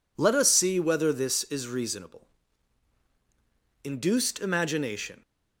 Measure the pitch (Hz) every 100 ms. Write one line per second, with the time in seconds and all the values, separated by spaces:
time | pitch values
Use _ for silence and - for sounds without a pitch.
0 | _ - 175 277 254 - 185 185 160 160
1 | 156 131 131 - - 143 120 123 113 104
2 | 87 - _ _ _ _ _ _ _ _
3 | _ _ _ _ _ _ _ _ 139 135
4 | 160 240 240 - 196 175 160 156 131 104
5 | - - _ _ _ _